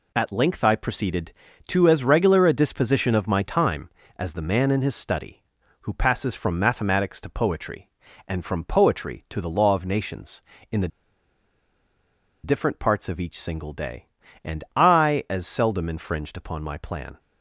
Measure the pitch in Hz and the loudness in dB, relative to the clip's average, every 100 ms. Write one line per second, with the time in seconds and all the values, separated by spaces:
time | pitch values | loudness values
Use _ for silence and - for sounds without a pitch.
0 | _ 117 110 101 151 - 110 110 - - | _ -4 -2 0 0 2 2 2 -2 -4
1 | 95 87 82 _ _ _ - 180 170 160 | -2 -2 -6 _ _ _ -4 4 6 6
2 | 127 156 190 190 180 131 147 - 113 135 | 4 4 6 6 4 4 0 2 0 2
3 | 127 110 101 98 101 - 147 73 - _ | 4 2 2 0 0 0 0 -2 -10 _
4 | _ - 92 82 80 110 135 135 135 - | _ -8 -8 -6 -2 0 2 2 0 -2
5 | - 85 - - _ _ _ _ - - | -4 -4 -6 -18 _ _ _ _ -10 0
6 | 127 123 131 - 104 85 104 - 101 98 | 0 2 -4 -2 -2 0 0 0 0 0
7 | 98 - 87 - 110 80 - - _ _ | 0 -8 -12 -2 -2 -2 -8 -14 _ _
8 | _ - - 92 - 87 82 196 185 92 | _ -20 -6 -6 -4 -6 0 4 4 2
9 | 80 58 _ - 85 87 104 98 92 104 | -6 -10 _ -6 -4 2 2 2 0 -4
10 | - - 52 - _ - _ 107 87 _ | -4 -12 -12 -16 _ -20 _ -2 -2 _
11 | _ _ _ _ _ _ _ _ _ _ | _ _ _ _ _ _ _ _ _ _
12 | _ _ _ _ - 139 160 - - 104 | _ _ _ _ -2 0 0 0 0 2
13 | - 85 87 - - 80 76 76 69 62 | -2 -6 -6 -6 -6 -6 -8 -8 -8 -8
14 | _ _ _ - - 80 - - 170 170 | _ _ _ -14 -8 -8 -6 4 6 6
15 | 156 147 - 92 87 - 113 95 82 80 | 4 0 -2 -6 -4 0 0 0 -4 -6
16 | - 78 73 - - 80 76 73 - 82 | -6 -6 -6 -12 -8 -6 -6 -8 -8 -10
17 | 65 - _ _ | -10 -18 _ _